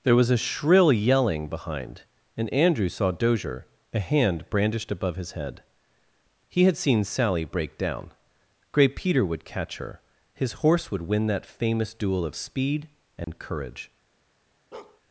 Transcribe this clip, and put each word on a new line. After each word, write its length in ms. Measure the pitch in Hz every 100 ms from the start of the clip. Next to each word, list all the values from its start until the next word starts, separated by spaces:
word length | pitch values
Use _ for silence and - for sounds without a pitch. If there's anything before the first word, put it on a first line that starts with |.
There 120 | 127
was 160 | 120 120
a 60 | 120
shrill 540 | - - 147 185 170
yelling 560 | 113 107 135 117 80 76
behind, 560 | 82 - 76 58 - - _ _
and 180 | - 113
Andrew 340 | 127 175 135 92
saw 240 | - 98
Dozier, 540 | 87 117 113 78 64 - _ _
a 80 | 107
hand 480 | 87 147 110 85 78
brandished 420 | 104 104 110 -
above 260 | 92 92 87
his 160 | 87
head. 300 | 82 69 62 _ _ _ _ _ _ _ _ _
He 160 | 175
had 140 | 185 165
seen 260 | 151 113
Sally 400 | 101 - 113 87
break 320 | 80 90 76 -
down; 380 | 90 62 - _ _ _ _ _ _
Gray 160 | - 135
Peter 380 | - 185 143 92
would 180 | 82
catch 320 | - - 82 -
her; 240 | 55 - _ _ _
his 320 | - 127 -
horse 260 | 151 170 -
would 120 | 92
win 240 | 82 107 110
that 180 | 101
famous 480 | - - 113 113 110
duel 320 | - 101 95
of 100 | 82
speed 540 | - - - 135 147 147 _ _ -
and 200 | 85 -
courage. 540 | - 80 64 60 - _ _ _ _ _ _ _ _ 427 403 _ _